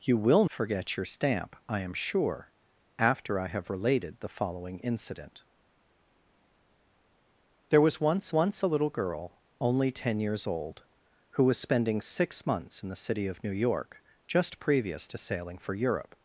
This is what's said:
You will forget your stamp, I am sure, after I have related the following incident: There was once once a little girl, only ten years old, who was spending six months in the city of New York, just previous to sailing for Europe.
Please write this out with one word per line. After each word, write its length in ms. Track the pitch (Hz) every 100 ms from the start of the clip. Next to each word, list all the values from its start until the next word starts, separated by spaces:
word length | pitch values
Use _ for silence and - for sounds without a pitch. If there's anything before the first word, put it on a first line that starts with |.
You 140 | - 117
will 280 | 107 175 196
forget 480 | - 107 98 - -
your 80 |
stamp, 500 | 92 - 143 101 82 - -
I 140 | 104
am 100 | 92
sure, 640 | 90 - 196 131 80 - _ _ _ _ -
after 400 | 113 131 - 98
I 100 | 92
have 220 | 98 87
related 520 | 95 113 135 80 -
the 80 | 98
following 500 | - 95 87 90 92
incident: 640 | 123 117 - 80 73 - _ _ _ _ _ _ _ _ _ _ _ _ _ _ _ _ _ _ _ _ _ _ _
There 140 | 151
was 180 | 151 -
once 320 | 151 185 -
once 300 | 156 185 -
a 60 | 185
little 240 | 151 151
girl, 500 | - 92 78 87 _ _ _
only 300 | 120 131 135
ten 300 | - 127 107
years 260 | 107 107 -
old, 380 | 82 76 - _ _ _ _ _
who 120 | -
was 140 | 131 123
spending 440 | - 127 113 107
six 440 | - - 175 - -
months 380 | 98 82 -
in 60 | 95
the 60 | 90
city 300 | - 107 98
of 180 | 90
New 60 | 107
York, 540 | 98 120 85 - - _ _ -
just 320 | 175 180 -
previous 480 | - 139 104 80 -
to 100 | -
sailing 400 | - 92 87 90
for 160 | -
Europe. 400 | 98 127 87 - -